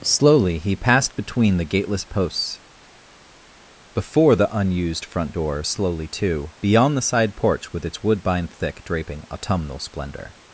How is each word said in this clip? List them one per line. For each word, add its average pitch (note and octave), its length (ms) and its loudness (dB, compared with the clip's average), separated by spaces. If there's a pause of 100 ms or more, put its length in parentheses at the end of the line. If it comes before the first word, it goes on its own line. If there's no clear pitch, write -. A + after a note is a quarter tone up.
Slowly C3 560 4
he F#2+ 180 -2
passed B2 400 2
between G#2+ 420 2
the E2+ 80 0
gateless G2 400 -2
posts - 540 -4 (1300)
Before D3 420 4
the G2+ 200 0
unused F2+ 500 0
front D#2+ 300 -6
door, D2+ 320 -4
slowly E2 480 -4
too D#2 500 -2
Beyond A#2 380 4
the B2+ 40 -2
side A2+ 360 0
porch - 340 0
with E2+ 140 -6
its - 180 -8
woodbine F2+ 460 0
thick - 340 -6
Draping D#2+ 480 -6
autumnal D#2 480 -4
splendor. - 560 -12 (180)